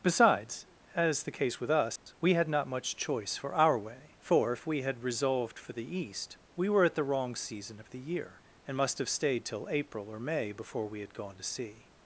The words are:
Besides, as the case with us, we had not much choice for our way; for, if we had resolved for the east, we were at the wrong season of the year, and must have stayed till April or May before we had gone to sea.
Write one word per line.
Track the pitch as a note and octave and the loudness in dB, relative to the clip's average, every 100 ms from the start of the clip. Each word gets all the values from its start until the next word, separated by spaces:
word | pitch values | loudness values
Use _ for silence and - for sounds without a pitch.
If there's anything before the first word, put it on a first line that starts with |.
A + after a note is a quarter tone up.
Besides, | F3+ E3+ A3+ G2+ A2 - - - - | 2 6 6 6 -2 -12 -14 -20 -6
as | - E3 D3 | 0 0 0
the | - | -6
case | - C3 - | -2 -2 0
with | B2 | 0
us, | D#3 A2+ - - - | 2 2 -4 -12 0
we | F3 | 2
had | E3+ D#3+ | 4 2
not | D3 C#3 | 0 -2
much | B2+ - - | -4 -6 -6
choice | - C3 G#2+ - | -2 -2 -4 -6
for | C#3+ | -2
our | F3+ D#3 B2 | 4 6 6
way; | G#2+ B2+ D3+ - | -2 -12 -18 -20
for, | - E3 A2+ | 4 4 6
if | B2 | -2
we | D#3+ D3+ | -2 -2
had | C3 A#2+ | -2 -2
resolved | B2 A#2 C3+ C3 A#2 - | -4 0 2 2 -2 -6
for | - | -10
the | A#2 B2+ F3+ | -8 -4 -4
east, | A#2+ G2 - - - | -4 -8 -12 -14 -12
we | - F#3+ | -2 2
were | G#3 | 6
at | E3+ | 6
the | - | 4
wrong | C#3 C3+ B2+ | 2 0 0
season | A#2+ - G#2 G2+ G#2+ | -4 -8 -8 -10 -14
of | A2 | -12
the | B2+ | -12
year, | C3+ E3+ F#2+ - - - | -4 -4 -6 -14 -20 -16
and | - | -6
must | C3+ C3+ - | 0 0 0
have | B2+ | -2
stayed | - D3 B2 | 0 2 2
till | - G#2+ E3 | -2 -6 -2
April | D3+ D3 A2 G2+ | -2 -2 -8 -8
or | A2 | -6
May | C3 D#3 G#2+ | -4 -2 -2
before | G#2 A2 B2 G#2+ | -6 -6 -4 -4
we | G#2 | -6
had | G2+ | -8
gone | - G2+ F#2 | -8 -10 -8
to | |
sea. | - - A2+ A2+ - - | -8 -6 -8 -10 -20 -20